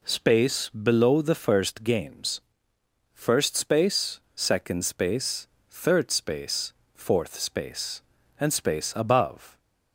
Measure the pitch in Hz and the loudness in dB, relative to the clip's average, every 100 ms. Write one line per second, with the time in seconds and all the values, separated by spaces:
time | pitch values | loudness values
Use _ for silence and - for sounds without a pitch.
0 | - - - 113 131 - - 110 107 117 | -6 -2 4 4 4 -2 -8 -2 2 6
1 | 120 151 151 160 - 98 92 - 110 113 | 6 4 2 0 2 2 2 -4 -2 -2
2 | 73 - - - _ _ _ _ _ _ | -4 -8 -8 -8 _ _ _ _ _ _
3 | _ _ - 120 - - - 151 190 - | _ _ 2 2 2 -4 0 2 2 0
4 | - - _ - - 95 - 90 87 - | -4 -10 _ -8 0 0 0 -4 -4 -2
5 | 92 120 - - - _ _ - - 175 | -2 -2 -4 -8 -12 _ _ -4 0 0
6 | - - - 73 71 - - _ _ _ | 0 -4 -4 -8 -6 -6 -8 _ _ _
7 | - 95 73 - - - 67 62 - - | 0 0 0 -8 -8 -6 -8 -10 -10 -12
8 | _ _ _ _ 147 - - 156 - - | _ _ _ _ -4 -2 -2 -2 -4 -6
9 | 113 127 82 - - _ _ _ _ | 2 2 2 -6 -20 _ _ _ _